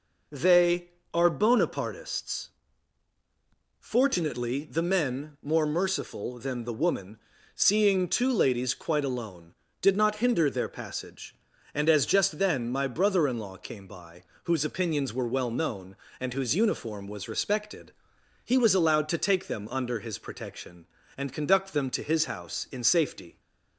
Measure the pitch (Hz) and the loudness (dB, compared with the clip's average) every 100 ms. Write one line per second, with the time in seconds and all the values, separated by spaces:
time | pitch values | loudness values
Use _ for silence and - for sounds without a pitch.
0 | _ _ _ 139 170 180 175 175 - _ | _ _ _ 0 6 6 6 2 -4 _
1 | _ 170 170 139 214 240 165 147 117 90 | _ 2 2 4 4 4 4 0 -4 -6
2 | 78 - - - - _ _ _ _ _ | -8 -8 -6 -8 -10 _ _ _ _ _
3 | _ _ _ _ _ _ _ _ - 240 | _ _ _ _ _ _ _ _ 0 2
4 | 269 196 156 123 120 135 156 127 175 190 | 4 2 -2 -2 -2 -2 -2 -2 2 2
5 | 139 127 151 - 139 160 151 156 190 - | 0 -2 -6 -10 0 0 2 0 0 -2
6 | 123 107 113 123 131 123 117 113 170 123 | -4 -6 -6 -4 -4 -4 -4 0 0 0
7 | 95 110 _ _ - - - 214 202 190 | -8 -16 _ _ -20 0 2 4 4 2
8 | 180 - 262 233 143 120 123 - - 151 | 0 0 2 4 4 2 -2 -4 -2 0
9 | 139 123 110 87 85 _ _ _ 196 190 | 0 -2 -6 -10 -18 _ _ _ 2 4
10 | 214 202 247 185 151 123 113 - 107 - | 0 2 0 4 2 2 -4 -6 -8 -8
11 | 90 87 - _ _ _ _ 139 151 156 | -10 -14 -16 _ _ _ _ -2 4 4
12 | 123 196 185 151 190 135 117 131 135 123 | 4 2 2 0 0 0 -2 -2 -2 0
13 | 202 185 143 120 101 95 - 107 95 95 | 2 2 2 0 -6 -10 -10 -10 -10 -12
14 | 85 85 _ - - 170 147 - 180 147 | -12 -18 _ -12 -2 0 0 -2 0 0
15 | 135 117 120 131 123 120 156 101 92 98 | -2 -2 0 0 0 0 -2 -4 -10 -18
16 | - - 131 127 123 156 220 - 117 104 | -20 -8 -4 -2 -2 2 2 0 -4 -6
17 | 98 104 - 104 - 208 214 90 85 _ | -6 -8 -6 -6 -2 -2 -2 -14 -16 _
18 | _ _ _ _ - 254 226 180 160 151 | _ _ _ _ 0 4 4 4 4 4
19 | 147 165 - 190 - 113 104 131 123 117 | 2 -2 0 0 -2 -6 -4 -4 -2 -4
20 | 110 104 - 95 107 - 92 87 82 _ | -6 -8 -10 -10 -10 -10 -16 -18 -20 _
21 | _ - 139 143 147 190 190 151 135 - | _ -8 -6 -4 2 2 4 -2 -2 -4
22 | 123 160 147 101 87 - - 127 120 175 | -2 0 0 -6 -6 -10 -8 -2 2 2
23 | 147 - 87 _ _ _ _ | 0 -4 -16 _ _ _ _